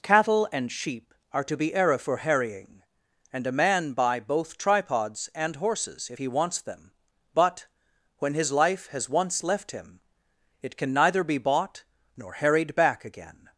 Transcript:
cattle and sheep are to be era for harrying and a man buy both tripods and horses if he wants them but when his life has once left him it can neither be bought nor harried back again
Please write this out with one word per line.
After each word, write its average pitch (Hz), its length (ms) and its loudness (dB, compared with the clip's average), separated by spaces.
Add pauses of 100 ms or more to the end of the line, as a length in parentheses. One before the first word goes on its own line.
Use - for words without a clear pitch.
cattle 214 500 4
and 123 200 -4
sheep - 420 -8 (180)
are 135 120 -2
to 151 120 -4
be 156 180 -2
era 180 260 4
for 131 180 -2
harrying 110 680 -2 (480)
and 127 160 -6
a 127 40 0
man 160 420 2
buy 123 260 2
both 143 380 -4
tripods 131 760 0
and 160 220 -4
horses 190 520 -4
if 120 100 -12
he 135 100 -4
wants 156 320 -2
them 90 320 -14 (420)
but 175 320 2 (520)
when 143 160 -2
his 151 180 0
life 170 360 2
has 120 200 -8
once 175 340 0
left 190 280 -2
him 90 300 -14 (640)
it 127 140 -10
can 135 160 -4
neither 175 300 4
be 151 160 -2
bought 139 460 -2 (320)
nor 101 160 -14
harried 151 420 0
back 151 300 2
again 82 420 -18 (100)